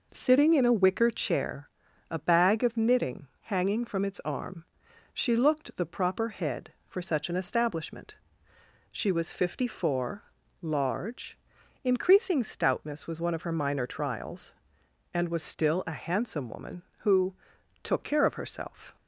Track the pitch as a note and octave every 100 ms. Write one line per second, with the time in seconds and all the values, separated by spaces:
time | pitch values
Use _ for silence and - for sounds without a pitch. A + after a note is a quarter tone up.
0 | _ - - B3+ D4+ D#4+ B3 A3 F#3+ F#3
1 | A#3 - - D#3 C3 C#3 - _ _ _
2 | _ D#3+ - E3+ F3+ A3 B3 - A3 B3
3 | C#3 - C#3 _ - F#3+ F#3 G#3+ A#3+ G3
4 | G3 - D#3+ C3+ - E3 - _ _ -
5 | _ - - A#3 C4+ D4+ - - E3 -
6 | F3+ F#3+ A3+ - D#3 A2+ - _ _ F#3
7 | - D3+ - F3 F#3 A3+ A#3 E3 - -
8 | - - _ _ _ _ _ _ _ -
9 | G#3 E3 D#3+ - F3+ - B3 - E3 C3
10 | B2+ G#3 _ _ _ _ E3 D3+ C3+ A2+
11 | F3 B3 - - _ _ _ _ B3+ B3
12 | - G4+ - D#4 A3 - C#3+ C3 D3+ D3
13 | - D#3+ E3+ D#3+ F3 E3 C#3+ C#3+ B2 -
14 | C#3+ A2+ C2 F3+ - _ _ _ _ _
15 | _ F3 F3 E3+ - - D3+ F3 - C#3+
16 | - F#3 A#3+ D3+ B2 - - F3+ _ _
17 | G#3+ F#3+ F#3 - _ _ _ _ - F#3
18 | - D4+ F#3+ - - - - - - _